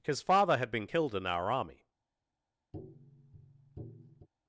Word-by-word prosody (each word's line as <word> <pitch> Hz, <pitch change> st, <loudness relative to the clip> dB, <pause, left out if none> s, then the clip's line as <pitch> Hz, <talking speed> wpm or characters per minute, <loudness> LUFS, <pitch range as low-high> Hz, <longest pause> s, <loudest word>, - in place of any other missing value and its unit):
His 140 Hz, -5 st, -3 dB
father 190 Hz, +1 st, +5 dB
had 125 Hz, 0 st, -4 dB
been 110 Hz, -4 st, -4 dB
killed 155 Hz, -3 st, -2 dB
in 95 Hz, -1 st, -5 dB
our 85 Hz, -1 st, -2 dB
army. -, -, -5 dB
125 Hz, 105 wpm, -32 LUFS, 100-165 Hz, -, father